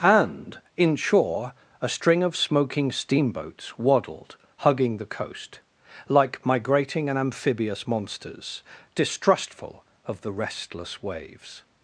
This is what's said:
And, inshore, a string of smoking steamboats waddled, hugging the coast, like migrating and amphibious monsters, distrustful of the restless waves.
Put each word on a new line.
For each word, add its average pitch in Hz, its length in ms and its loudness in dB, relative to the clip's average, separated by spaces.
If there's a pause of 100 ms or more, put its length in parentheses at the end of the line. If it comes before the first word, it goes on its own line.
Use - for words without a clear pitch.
And, - 580 4 (180)
inshore, 143 760 2 (260)
a 131 80 -2
string 170 360 2
of 175 120 -2
smoking 143 560 0
steamboats 85 840 -2
waddled, 120 580 0 (220)
hugging 127 400 2
the 104 80 -8
coast, - 560 -10 (460)
like 135 360 4
migrating 139 640 0
and 135 120 -2
amphibious 117 680 -2
monsters, - 800 -8 (320)
distrustful - 920 0 (200)
of 107 160 -8
the 110 100 -6
restless 98 720 -8
waves. - 600 -12 (200)